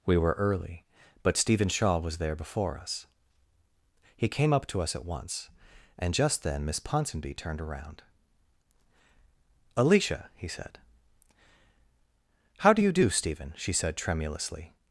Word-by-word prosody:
We 90 -2 +5
were 85 -1 +3
early, 90 -4 -2 0.4
but - - +3
Stephen 105 -4 +4
Shaw 90 -2 +2
was 80 -1 -6
there 80 -2 -3
before - - -4
us. - - -6 1.1
He 115 - 0
came 150 +5 +2
up 140 -1 +3
to 95 - -3
us 85 - -2
at - - -9
once, 85 -6 -7 0.5
and 90 -1 -2
just 145 +6 +2
then 75 -3 -3
Miss 75 - -2
Ponsonby 80 - -3
turned 80 0 -7
around. 75 -1 -11 1.8
"Alicia!" 195 +11 +4
he - - -10
said. - - -11 1.8
"How 210 +2 +9
do 220 - +3
you 200 -2 +5
do, 185 +1 +5
Stephen?" 75 -1 -2
she - - -4
said - - +1
tremulously. 80 +1 -5
85 Hz, 140 wpm, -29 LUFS, 80-115 Hz, 1.8 s, How